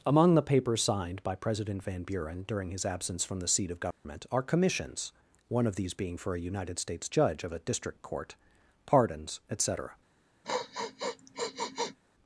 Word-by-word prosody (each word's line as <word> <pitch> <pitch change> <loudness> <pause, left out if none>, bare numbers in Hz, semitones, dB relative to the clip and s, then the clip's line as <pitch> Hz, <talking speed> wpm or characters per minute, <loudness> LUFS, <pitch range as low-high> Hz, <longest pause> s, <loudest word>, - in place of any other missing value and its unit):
Among 160 +6 +9
the 155 - +9
papers 130 -5 +4
signed 95 -4 +1
by 95 - -2
President 105 -1 -2
Van 95 -4 -5
Buren 90 -1 -5
during 100 -6 -3
his 95 +1 -2
absence 90 -2 -1
from 95 - -5
the 90 - -6
seat 95 +1 +5
of 85 0 -7
Government - - -7
are 125 +2 +3
commissions 165 +7 +1 0.4
(one 120 +1 +3
of 105 - -1
these 90 -3 -3
being 90 -4 -5
for 95 - -4
a 85 - -3
United 90 0 -5
States 85 -2 -3
judge - - +3
of - - -5
a - - -6
district - - -3
court), - - -8 0.5
pardons, 80 0 +4
et - - -5
cetera. - - +1
95 Hz, 165 wpm, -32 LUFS, 90-115 Hz, 0.5 s, Among